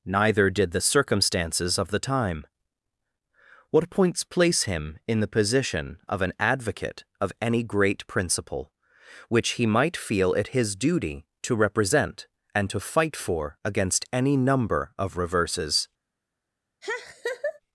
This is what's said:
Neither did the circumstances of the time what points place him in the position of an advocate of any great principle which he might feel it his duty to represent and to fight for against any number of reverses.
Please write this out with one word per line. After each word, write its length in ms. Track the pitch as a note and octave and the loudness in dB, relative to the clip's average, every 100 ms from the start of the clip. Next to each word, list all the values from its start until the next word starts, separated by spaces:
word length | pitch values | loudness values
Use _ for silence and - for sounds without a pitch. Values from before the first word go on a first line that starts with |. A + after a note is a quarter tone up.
Neither 440 | - G2 G#2+ G#2+ G2 | 0 2 4 4 4
did 220 | F#2 F#2 | 4 0
the 100 | F#2 | 2
circumstances 960 | - C#3+ - G#2 - F#2+ E2 - F2 F2 | 2 2 2 2 2 0 -2 -2 -2 -2
of 120 | F#2 | -2
the 100 | G2+ | -2
time 460 | - C3+ G#2 D#2 - _ _ _ _ _ _ _ _ _ _ - _ | -2 -2 -2 -4 -10 _ _ _ _ _ _ _ _ _ _ -20 _
what 180 | D3+ E3+ | 2 2
points 360 | - F#3 - | 2 2 2
place 380 | - - - E3+ | -4 2 4 2
him 360 | - E2 D2+ - - | 0 -2 -4 -8 -2
in 140 | A2 | 0
the 60 | G#2+ | 2
position 720 | A2+ G2+ C3 - E2+ C#2 - - | 2 2 0 0 -4 -6 -12 -6
of 120 | F#2+ | -2
an 120 | F#2 - | -2 0
advocate 680 | G#2+ C3 A2 - - - - _ | 0 0 -4 -6 -8 -8 -20 _
of 100 | G2 - | -6 -2
any 220 | A#2 A#2 | 0 0
great 440 | A2+ G2+ G2 G2+ - | 0 2 2 0 -4
principle 640 | - F2+ - - C#2+ C2+ _ _ _ - - - | -4 -2 -4 -4 -8 -10 _ _ _ -20 -20 0
which 240 | A#2 - | 0 0
he 140 | - A2+ | 0 2
might 300 | A2 D#3 - | 4 2 -4
feel 380 | - G2+ F#2 | -2 2 2
it 140 | - G#2+ | 2 0
his 280 | C3 A2 G2 | 0 -2 -2
duty 500 | C#3 F3 E2+ C#2+ - _ | 0 0 -4 -8 -16 _
to 120 | - A2+ | -4 2
represent 720 | G#2+ - G2 D3 F2 - - _ _ | 2 2 2 2 0 -6 -20 _ _
and 180 | G#2 G2 | -2 0
to 100 | G2+ | -4
fight 360 | - D#3+ D#3+ - | -2 -2 -2 -4
for 420 | - E2+ D2 - | -4 -4 -4 -6
against 420 | A2 G2+ F#2 - - | -4 -2 0 -2 -4
any 240 | B2+ C3+ C#3 | -2 0 2
number 560 | B2+ C3+ G#2 D#2+ C#2+ - | 2 2 0 -2 -2 -6
of 200 | F#2+ E2+ | -6 -4
reverses. 680 | F2 F2 E2 - D#2 - - _ _ _ _ _ _ _ _ _ - A#4 - - A#4 B4+ C#5+ D5+ _ | 0 0 0 -4 -2 -4 -4 _ _ _ _ _ _ _ _ _ -10 -10 -12 -10 -10 -6 -8 -8 _